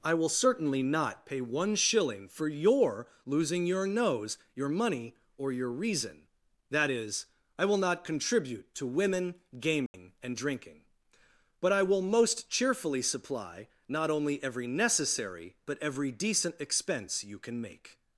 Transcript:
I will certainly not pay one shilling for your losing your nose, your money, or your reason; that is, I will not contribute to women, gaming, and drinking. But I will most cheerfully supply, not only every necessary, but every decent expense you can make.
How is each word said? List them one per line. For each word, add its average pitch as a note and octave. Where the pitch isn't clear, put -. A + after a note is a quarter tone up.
I D#3+
will D#3+
certainly D3+
not C3+
pay C3+
one D#3
shilling B2+
for D#3
your D3+
losing E3
your F#3+
nose, G3
your C#3
money, D3+
or C3+
your B2
reason; B2+
that D3
is, A2
I F3+
will G3+
not F3+
contribute D3
to C#3
women, F3+
gaming, A#2+
and B2
drinking. A#2
But F#3
I G3
will F#3+
most A3+
cheerfully E3+
supply, G#2+
not D#3
only D3
every B2
necessary, B2
but D3
every C#3
decent E3+
expense -
you G2+
can A#2
make. -